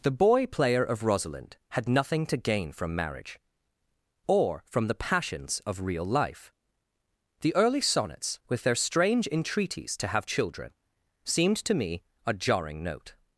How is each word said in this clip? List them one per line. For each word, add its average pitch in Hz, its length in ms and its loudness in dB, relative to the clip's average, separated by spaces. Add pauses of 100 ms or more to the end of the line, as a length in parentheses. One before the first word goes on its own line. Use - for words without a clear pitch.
The 135 140 0
boy 240 300 6
player 127 360 2
of 110 200 -2
Rosalind 87 540 0 (140)
had 117 180 -2
nothing 139 380 2
to 143 100 -2
gain 104 340 -2
from 82 240 -4
marriage, 78 460 -6 (880)
or 123 360 2
from 113 220 0
the 110 80 -2
passions - 720 -4
of 95 140 -4
real 90 240 -2
life. 110 480 -2 (880)
The 160 160 0
early 247 240 4
sonnets, - 680 -4
with 123 160 -4
their 120 140 2
strange 202 500 2
entreaties - 680 -4
to 104 100 -4
have 104 180 0
children, 82 460 -4 (540)
seemed 185 320 2
to - 180 -2
me 85 280 -2 (220)
a 117 80 0
jarring 87 480 -2
note. 80 340 -8 (240)